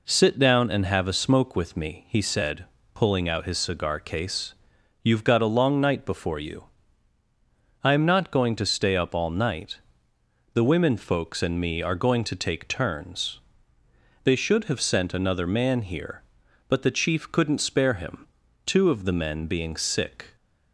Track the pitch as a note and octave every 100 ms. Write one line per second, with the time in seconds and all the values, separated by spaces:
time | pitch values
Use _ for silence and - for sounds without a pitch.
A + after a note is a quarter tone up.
0 | - - F#3+ A#2+ C3+ B2 A#2+ G2+ F#2+ G2
1 | F#2 F#2 - C3 B2+ F#2 E2+ - D#2 F2
2 | _ A2+ - - D2 D2+ - _ _ -
3 | A2 F#2+ E2+ E2 - E2+ - D#2+ D#2 D2+
4 | - E2 F#2 - - - _ _ _ _
5 | A2+ A2+ A2 A#2 A2 A#2 C3 C#3+ C#3+ -
6 | - F#2 F2+ D2+ D2+ - - _ _ _
7 | _ _ _ _ _ _ _ _ C3+ C#3+
8 | D#3+ F#3+ E3 C#3 A#2+ G#2+ G#2 - G2+ F#2
9 | E2+ E2+ E2+ E2+ A#2 D#2+ - - _ _
10 | _ _ _ _ _ A#2+ A#2 E3+ E3 G#2+
11 | - F2 E2 - F2 F2 F2 E2 E2+ F#2
12 | B2 B2 G#2+ F2+ - E2+ - - B2 D2+
13 | F2+ F2+ - - _ _ _ _ _ _
14 | _ _ - C3 - G#3+ G#3+ B2+ - G#2
15 | F2+ F#2 F#2+ F#2 F2 A2 B2+ B2 F#2+ D#2+
16 | - - _ _ _ _ _ C3 C3+ -
17 | - D#3+ - - D3+ D3 - - C3 G2+
18 | - - - _ _ _ - F#3+ F#3 A#2
19 | F#2+ F2 D#2 D#2 D#2+ F2 E2 D#2 - -
20 | - - - _ _ _ _